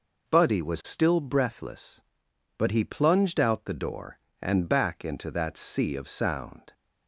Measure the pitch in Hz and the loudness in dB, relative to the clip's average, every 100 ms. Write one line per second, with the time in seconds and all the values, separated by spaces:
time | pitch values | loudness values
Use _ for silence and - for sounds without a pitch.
0 | _ _ _ 160 160 101 78 80 - - | _ _ _ 4 6 2 0 -4 -6 0
1 | 160 175 139 139 123 - 62 57 - - | 2 2 0 0 0 -4 -12 -12 -14 -18
2 | _ _ _ _ _ _ 107 110 - - | _ _ _ _ _ _ 0 0 -2 2
3 | 151 190 196 - 120 110 - 76 82 - | 2 4 2 2 2 0 -4 -4 -4 -6
4 | - - _ _ - 98 87 139 101 - | -12 -16 _ _ 0 0 2 2 0 -4
5 | 82 71 82 80 80 - - - 98 69 | -6 -6 -4 -2 -4 -4 -6 -2 -2 -4
6 | 69 - 104 71 58 - - _ _ _ | -6 -4 -2 -2 -8 -16 -20 _ _ _